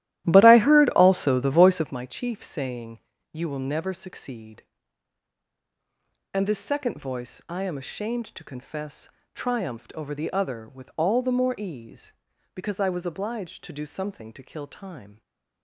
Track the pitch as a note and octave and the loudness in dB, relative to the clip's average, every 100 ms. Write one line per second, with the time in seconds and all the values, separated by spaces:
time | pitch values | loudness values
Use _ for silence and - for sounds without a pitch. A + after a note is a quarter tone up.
0 | _ _ - F#3 A3+ A#3 A#3 D4+ D4 - | _ _ 6 8 10 10 8 6 6 8
1 | F#3 F#3 C#3+ B2+ C3+ D3 F#3 F#3 D#3 B2+ | 6 6 2 2 4 8 6 6 -4 -4
2 | B2+ - B3 A#3 - - C3 B2 A2+ A2+ | -8 -6 -6 -6 -10 -6 -6 -6 -10 -14
3 | _ _ _ D#3 E3 C#3 C3+ D3+ F3 F#3 | _ _ _ -6 -4 -2 -2 -4 -4 -8
4 | F3+ - - A#2 A2 G#2+ _ _ _ _ | -12 -12 -12 -12 -12 -18 _ _ _ _
5 | _ _ _ _ _ _ _ _ _ _ | _ _ _ _ _ _ _ _ _ _
6 | _ _ _ F#3+ G3 G#3 - C#4+ C4 D#3 | _ _ _ -2 0 -2 -2 -2 -2 -4
7 | C3+ B2+ B2 - - F3 G3 C#3+ C3+ - | -6 -6 -8 -14 -10 -6 -4 -6 -8 -8
8 | G#3+ A#3+ A3 - - B2+ - D3+ D3+ - | -4 -4 -6 -14 -14 -14 -10 -10 -8 -12
9 | - _ _ - B3 A#3+ D#3+ A#2 - - | -18 _ _ -6 -2 -2 -2 -6 -10 -10
10 | C#3+ C#3+ D#3 F#3+ E3+ A#2 A2+ C3 B2+ - | -8 -6 -2 -2 -2 -4 -10 -16 -12 -2
11 | E3+ A#3+ B3 B3 B3+ - G3+ C3 A2+ - | 2 2 0 0 0 -2 -6 -8 -12 -18
12 | - _ _ _ _ - G#3 G3 G3 F3 | -20 _ _ _ _ -8 -6 -2 -2 0
13 | E3+ D#3+ G#3 A#3 F3+ - - D3 D3+ - | -4 -4 -6 -6 -8 -12 -12 -8 -8 -6
14 | G3 - A2 - B2+ D#3 C#3+ - F#3+ D#3 | -6 -8 -14 -14 -12 -10 -10 -12 -12 -12
15 | G2+ G#2 _ _ _ _ | -14 -20 _ _ _ _